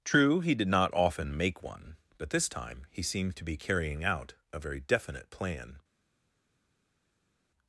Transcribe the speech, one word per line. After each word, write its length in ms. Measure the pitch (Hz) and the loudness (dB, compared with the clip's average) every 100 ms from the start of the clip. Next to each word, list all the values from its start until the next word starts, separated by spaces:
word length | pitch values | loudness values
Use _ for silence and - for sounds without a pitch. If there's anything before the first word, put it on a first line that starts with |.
True, 380 | - 147 143 170 | 4 6 6 4
he 140 | 170 | 2
did 120 | 120 95 | 2 4
not 260 | 95 92 | 4 4
often 440 | 87 87 - 71 73 | 6 4 2 -4 0
make 240 | 92 - | 0 0
one, 360 | - - - 80 _ _ | -10 -12 -16 -18 _ _
but 120 | 71 | -2
this 180 | 170 - | 0 0
time 380 | - 58 62 67 | -4 -10 -12 -10
he 120 | - | -6
seemed 340 | 87 101 95 - | -4 -2 -2 -4
to 80 | |
be 120 | 82 78 | -6 -6
carrying 480 | - 92 78 73 | 0 0 0 -2
out 300 | 90 82 - - _ | -2 -2 -6 -18 _
a 60 | 76 | -10
very 220 | 76 69 | -6 -8
definite 480 | 69 120 - 73 - | 2 2 2 -12 -14
plan. 500 | - 95 73 58 65 _ _ _ _ _ _ _ _ _ _ _ _ _ _ _ _ _ _ | -6 -6 -4 -10 -18 _ _ _ _ _ _ _ _ _ _ _ _ _ _ _ _ _ _